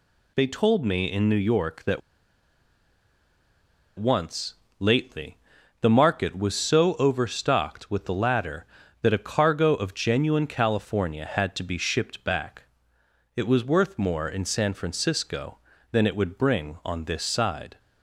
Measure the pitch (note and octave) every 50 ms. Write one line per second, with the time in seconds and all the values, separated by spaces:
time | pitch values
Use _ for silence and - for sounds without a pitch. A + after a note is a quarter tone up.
0 | _ _ _ _ _ _ _ - C3+ C3 - - G#3+ G#3+ A3+ G3 C3 G#2 F#2 F2+
1 | F#2 - F#2+ G2+ G#2 G#2+ G#2+ G#2 F#2+ G#2+ A#2 G2+ E2 D#2+ - - - - F#2 -
2 | _ _ _ _ _ _ _ _ _ _ _ _ _ _ _ _ _ _ _ _
3 | _ _ _ _ _ _ _ _ _ _ _ _ _ _ _ _ _ _ _ G2
4 | G#2 A#2+ C3 G#2+ G2 D#2+ - - - - - _ _ _ _ _ G2 G#2 A#2 C3
5 | - - - D#2+ C2+ - - _ _ _ _ - _ _ _ _ - A2+ A2+ B2+
6 | D3 E3 - - F#2+ E2+ F2 F#2 G2+ G2+ - - - - D#3 D#3 E3 F#3 E3+ -
7 | C3+ C#3 B2+ B2 B2 G#2+ - - - C#3+ C#3 A2 D2+ - - - - _ G2+ F#2+
8 | - - F#2 F#2 A2 B2 B2+ A#2 F2 E2 C#2+ D#2 - _ - - - _ _ _
9 | - A2+ G#2+ G2+ - - - - D3+ D#3+ D#3 D3 D#3+ D#3 D3 - G2+ F#2+ - -
10 | - A#2 A2+ C3 D3+ D#3 D3+ D3+ D3+ D3 - - A#2 A2 G#2+ G2+ - - - G#2
11 | F#2 D#2+ D2+ D2+ D#2 - - G#2 G2 F#2 - - F#2+ F2 F#2 E2+ - - - A#2+
12 | A2 - - - _ - F#2 D#2+ D2 - _ - _ _ _ _ _ _ _ _
13 | _ _ _ _ _ _ _ B2 G#2+ A2 C3 B2+ A2+ B2+ D3+ F#3 G3 - - -
14 | G2 F#2 E2+ D#2 D#2 D2+ E2 F#2+ F#2 - - - G#2+ G2+ G2 - - F2 - -
15 | - E3 D#3 - - _ - C#2+ C#2 - - _ _ _ _ _ _ _ - A#2
16 | G#2+ G#2 E2+ G2+ G2 F2 F2 _ C3+ C#3 B2+ F2+ D2+ D2+ D2+ E2 _ - E2+ E2
17 | D#2+ E2 E2+ D#2 - - - - A#2 G2+ D#2 C#2 A#1+ - - _ _ _ _ _